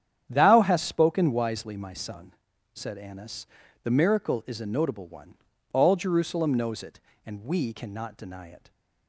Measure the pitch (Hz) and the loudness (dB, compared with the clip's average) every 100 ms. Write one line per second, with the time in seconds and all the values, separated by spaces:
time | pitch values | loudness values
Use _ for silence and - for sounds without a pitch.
0 | _ _ _ 127 175 226 185 175 - - | _ _ _ 4 8 8 6 0 -2 2
1 | 160 - 170 117 117 110 110 101 98 90 | 2 4 2 2 -2 -4 -8 -10 -10 -12
2 | - 90 95 _ _ _ _ - 123 98 | -12 -12 -18 _ _ _ _ -12 -10 -10
3 | 101 95 113 - - - - _ 117 127 | -12 -14 -12 -14 -16 -20 -20 _ 0 2
4 | 180 214 - 120 - 110 107 120 156 104 | 4 2 0 -4 -4 -8 -4 -2 -2 -4
5 | 87 80 80 - _ _ _ 131 156 190 | -14 -16 -20 -20 _ _ _ 4 4 4
6 | 190 170 165 175 156 123 117 107 90 _ | 2 0 0 -2 0 0 0 -6 -12 _
7 | _ _ - 104 113 180 120 110 110 104 | _ _ -14 -12 -4 -2 -2 -6 -10 -8
8 | 113 98 98 92 87 85 _ _ _ _ | -10 -10 -14 -12 -14 -20 _ _ _ _